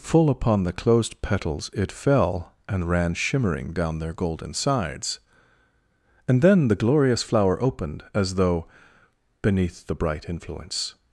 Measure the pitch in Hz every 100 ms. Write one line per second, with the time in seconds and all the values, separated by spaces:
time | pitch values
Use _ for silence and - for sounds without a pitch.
0 | - 160 156 123 120 104 87 - 113 117
1 | 110 - - 98 85 76 - - 92 -
2 | 143 139 90 90 82 _ - 98 85 87
3 | 85 87 - 139 110 73 69 82 82 80
4 | 80 80 87 80 71 - 143 135 80 65
5 | - - _ _ _ _ _ _ _ _
6 | _ _ - 127 170 202 131 101 110 151
7 | 135 113 - 113 98 90 131 - 82 -
8 | - 107 95 95 92 85 - - - _
9 | _ _ _ _ 110 95 87 - - 78
10 | 82 76 - 82 - 76 69 - - -
11 | _